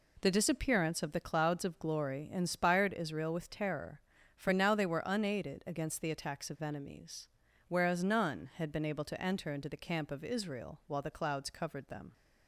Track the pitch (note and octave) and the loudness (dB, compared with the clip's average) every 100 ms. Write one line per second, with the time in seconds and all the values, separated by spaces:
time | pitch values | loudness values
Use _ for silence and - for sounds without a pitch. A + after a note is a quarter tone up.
0 | _ - G3 F#3 G#3+ C#4 - A3 D#3+ E3+ | _ 0 2 4 4 2 4 4 4 0
1 | D#3 E3 - E3 D#3+ F3 - D#3+ D#3 D#3 | -2 -2 0 2 4 2 -2 -4 -2 0
2 | C#3+ C3+ D3+ F#3 F3 - F3 F3+ G3+ - | 0 -4 -4 -2 -2 2 4 6 4 0
3 | D#3+ D#3 D#3+ E3+ - - G3+ D#3 E2 D3 | -4 -2 -2 -2 -6 -4 -2 -2 -6 -12
4 | _ _ _ _ - F#3+ G3 G#3+ F#3+ E3 | _ _ _ _ 2 4 6 4 2 0
5 | - G3+ G#3 G#3 C#3 - - E3 D#3+ - | 0 0 2 0 -4 -8 -8 -4 -2 -2
6 | E3 D3+ D3+ C#3 - D3 D3+ D3 C#3 D2+ | -4 -2 -4 -6 -8 -6 -4 -6 -8 -14
7 | E3 - - _ _ _ _ F3 F3 F3 | -14 -14 -16 _ _ _ _ 2 4 4
8 | F#3 A3 F3+ G2 C3+ - D#3 D3+ D3+ D3 | 4 4 4 0 -8 -4 -2 0 -2 -2
9 | D3 D#3+ F#3 G3 - C#3+ C#3+ - - E3+ | -4 -2 -2 -2 -2 -6 -6 -8 -4 -4
10 | D3 C#3 - B3 F#3 B2+ D#2 - - C#3+ | -2 -6 -4 -4 -4 -6 -8 -12 -4 -4
11 | D3+ - D#3 C#3 - - D#3+ C#3 C#3 - | -4 -2 -2 -2 -6 -6 -6 -6 -10 -12
12 | - - _ _ | -12 -18 _ _